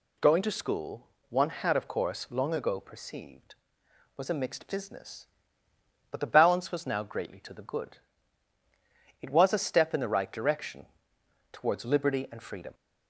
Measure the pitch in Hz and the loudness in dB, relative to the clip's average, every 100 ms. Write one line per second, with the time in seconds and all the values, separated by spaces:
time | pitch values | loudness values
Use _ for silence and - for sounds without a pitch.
0 | _ _ 147 165 208 - - 95 78 113 | _ _ 4 4 0 -4 -2 -2 -4 -10
1 | - _ _ 120 151 - 180 139 - - | -16 _ _ 2 2 0 0 0 0 -2
2 | 90 98 - 123 143 160 120 98 - - | -2 -2 -6 -2 -2 0 -2 -4 -8 -16
3 | - 147 73 67 _ - _ _ _ _ | -12 -12 -12 -18 _ -20 _ _ _ _
4 | _ - 139 156 131 - - 196 190 - | _ -10 -4 -2 -2 -6 -6 -6 -6 -14
5 | - - - _ _ _ _ _ _ _ | -14 -18 -18 _ _ _ _ _ _ _
6 | _ - 127 151 170 180 180 165 131 107 | _ -6 4 8 8 4 -2 -6 -4 -4
7 | 101 104 90 95 - 95 101 143 - - | -2 -6 -6 -10 -14 -14 -6 -6 -6 -14
8 | _ _ _ _ _ _ _ _ _ _ | _ _ _ _ _ _ _ _ _ _
9 | _ _ 135 143 190 202 - 170 160 143 | _ _ 2 4 6 4 2 2 4 0
10 | 117 101 95 - 127 151 - - - _ | 0 0 -2 -2 0 0 -6 -12 -18 _
11 | _ _ _ _ _ - 117 101 117 143 | _ _ _ _ _ -4 -2 -2 2 4
12 | 143 135 135 110 - 98 65 - _ _ | 4 0 -4 -12 -10 -10 -10 -16 _ _